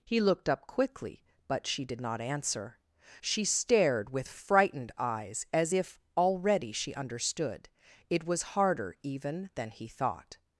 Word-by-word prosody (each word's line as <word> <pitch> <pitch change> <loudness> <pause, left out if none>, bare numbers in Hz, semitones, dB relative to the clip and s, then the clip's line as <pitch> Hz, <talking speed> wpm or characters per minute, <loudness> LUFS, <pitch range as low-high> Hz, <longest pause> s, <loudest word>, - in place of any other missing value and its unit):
He 230 -1 +2
looked 190 -7 +3
up 140 - 0
quickly, 265 +1 -2 0.2
but - - -2
she 140 - -1
did 125 -1 -8
not 115 -1 -4
answer. 140 +4 -3 0.4
She 215 -2 +1
stared 160 - +4
with 130 -1 -4
frightened 190 - +3
eyes, 110 -4 -3
as 165 +3 +3
if 185 -2 0 0.2
already 185 - +3
she - - -3
understood. 125 -4 -3 0.4
It 170 -1 +1
was 175 0 -2
harder 195 -3 +2
even 145 +7 -6
than 120 -3 -6
he 110 0 -12
thought. - - -4
145 Hz, 145 wpm, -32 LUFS, 125-190 Hz, 0.4 s, stared